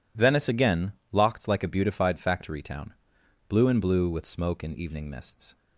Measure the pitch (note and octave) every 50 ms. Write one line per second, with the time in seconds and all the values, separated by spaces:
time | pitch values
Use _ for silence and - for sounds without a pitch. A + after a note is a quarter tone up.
0 | _ _ _ A2 A2 C3 C#3+ D3 - - A#2 A#2 C3 A2+ F2 E2 F2 G2 - _
1 | _ _ - G2+ G#2 G#2+ - - - - G#2 F#2+ - E2 E2+ F#2+ G2 G#2 F#2+ -
2 | F#2+ F2+ F2 - - F#2 F2+ F2 - - D#2 D2 C#2+ - C#2+ D2 D2 - - _
3 | _ _ _ _ _ _ _ _ _ _ G2+ G#2+ B2 C3 B2+ A2+ F2+ F#2 F#2 F2+
4 | F2+ F2 E2 D#2+ - - - - E2+ F2 F2 - - D#2+ D2+ - F2 D#2 D#2 D2+
5 | D2+ D2 C#2 A#1+ B1 - - _ - - - _ _ _ _